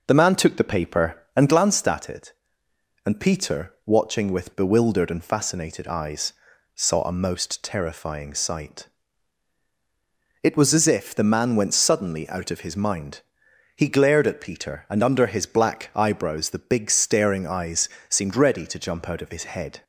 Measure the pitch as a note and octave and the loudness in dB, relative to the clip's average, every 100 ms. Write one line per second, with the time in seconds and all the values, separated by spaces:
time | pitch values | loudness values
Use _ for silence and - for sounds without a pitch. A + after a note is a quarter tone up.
0 | - C#3 F3 F#3 - - - F#2+ E2+ F2 | 4 4 6 4 2 2 -2 0 0 0
1 | E2 - _ - C#3 D#3+ G3+ - - D#2 | 0 -2 _ 2 4 6 4 0 -2 -4
2 | - - - _ _ _ _ _ _ _ | -8 -16 -18 _ _ _ _ _ _ _
3 | - G#2+ F#3+ F#3+ - D2 E2 _ - G#2+ | -6 -2 0 0 -2 -6 -6 _ 2 2
4 | - - G2+ F#2 - - F#2+ A2 A#2 F#2+ | 2 -4 -2 -4 -6 -4 2 4 4 2
5 | E2+ E2+ - A2 - F#2 D#2+ - - E2+ | 0 -4 -4 -4 -4 -6 -8 -10 -6 -6
6 | D2+ D2+ - _ _ _ _ - - E2+ | -6 -6 -8 _ _ _ _ -6 0 0
7 | - F2+ F#2 F#2 - - - G#2+ E2 - | 0 -2 -2 -4 -6 -8 -6 -6 -6 -6
8 | D#2+ D2+ D2 D2 - E2 D2+ - - _ | -10 -8 -8 -6 -6 -6 -10 -16 -20 _
9 | _ _ _ _ _ _ _ _ _ _ | _ _ _ _ _ _ _ _ _ _
10 | _ _ _ _ D#3+ D#3 C#3+ D#3+ D#3+ A2 | _ _ _ _ 0 4 4 4 4 2
11 | - - G#2+ A2+ A#2+ A2 F#2+ - - - | 0 0 2 4 2 2 2 2 2 2
12 | F#2 D#2 D#2 F#2 F2+ E2+ F2 F2+ G#2 F2 | 0 -6 -6 -8 -8 -8 -8 -4 -2 -2
13 | D2 - _ _ _ _ _ - D3 C3+ | -8 -16 _ _ _ _ _ -2 0 4
14 | C#3 D3+ A2+ - - E2+ - C#2+ - G#2 | 6 4 2 -2 -12 -10 -10 -10 -4 0
15 | A#2+ B2+ A2+ G2+ F2 A2+ A2 - - A2 | 2 4 2 0 0 2 2 0 -8 -2
16 | G#2+ G2+ E2+ D#2 - F2+ _ B2 G#2 - | 0 0 -4 -4 -6 -8 _ -2 0 -2
17 | - A2 G#2 G2 F2 F#2 E2+ E2+ - - | 2 2 2 0 -4 -6 -4 -4 -6 -8
18 | _ - G2 A2 C#3+ G#2+ D#2 E2+ - E2+ | _ -4 -2 2 2 2 -8 -10 -6 -6
19 | - E2+ F2 E2+ - F#2+ C#2+ - | -6 -8 -10 -12 -10 -8 -10 -12